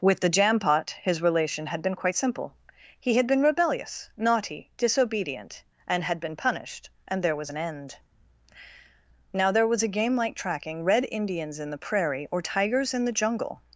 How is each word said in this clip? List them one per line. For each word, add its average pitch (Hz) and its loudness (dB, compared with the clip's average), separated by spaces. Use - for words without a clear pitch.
With 190 4
the 180 4
Jampot 196 4
his 170 0
relation 160 2
had 160 -4
been 190 0
quite 185 0
simple; 247 -2
he 240 0
had 247 4
been 269 4
rebellious, 294 0
naughty, 220 -2
disobedient, 208 -2
and 180 -2
had 170 -2
been 160 -8
punished, - -4
and 190 -2
there 165 2
was 147 -6
an 147 -8
end. 151 -8
Now 190 2
there 226 4
was 226 0
a 226 0
game 214 0
like 233 -2
tracking 160 -6
Red 226 4
Indians 170 -4
in 147 -6
the 147 -8
prairie 147 -2
or 175 -2
tigers 233 0
in 247 0
the 240 0
jungle. 214 -2